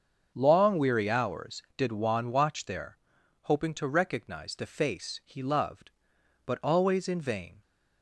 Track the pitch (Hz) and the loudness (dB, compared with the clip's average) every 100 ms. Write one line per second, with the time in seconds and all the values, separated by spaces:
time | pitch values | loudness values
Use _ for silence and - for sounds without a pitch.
0 | _ _ _ - 135 170 208 180 135 120 | _ _ _ 2 6 8 6 4 2 2
1 | 101 120 110 80 80 - _ - 127 104 | 2 0 0 -6 -12 -18 _ -4 -2 0
2 | 113 113 120 127 151 - - 90 69 _ | 0 0 0 2 0 -2 -8 -8 -8 _
3 | _ _ _ _ - 147 160 156 139 156 | _ _ _ _ -2 0 0 -4 0 0
4 | 185 127 - 82 78 - 110 - 151 85 | 0 -4 -8 -12 -12 -10 -12 -2 -2 -2
5 | - - _ 135 131 147 95 - - _ | -10 -14 _ -8 -2 -2 -2 -8 -20 _
6 | _ _ _ _ - - 135 175 190 190 | _ _ _ _ -6 -4 2 2 2 0
7 | 180 180 135 101 87 104 _ _ _ _ | -2 -6 -4 -6 -8 -20 _ _ _ _